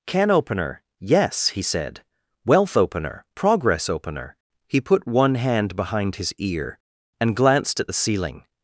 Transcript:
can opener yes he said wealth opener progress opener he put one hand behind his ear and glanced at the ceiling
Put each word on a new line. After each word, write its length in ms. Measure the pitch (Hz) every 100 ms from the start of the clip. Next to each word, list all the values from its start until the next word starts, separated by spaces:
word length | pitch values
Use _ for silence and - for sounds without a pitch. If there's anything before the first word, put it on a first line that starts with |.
can 260 | - 185 208
opener 500 | 185 - 98 73 65 _ _
yes 500 | 95 170 170 - -
he 120 | 101
said 400 | 90 90 67 58 _ _ _ _
wealth 320 | - 165 202
opener 480 | 117 92 87 76 - _
progress 520 | - 196 220 120 80 -
opener 480 | 82 - 73 65 _ _ _ _
he 140 | 135
put 260 | - 190 -
one 280 | 120 135
hand 400 | 127 127 117 104
behind 400 | 92 92 107 98
his 180 | 92 92 -
ear 420 | 98 82 62 - _ _ _ _
and 160 | 113
glanced 440 | 107 131 139 - -
at 80 | -
the 80 |
ceiling 520 | - - 101 82 76 _ _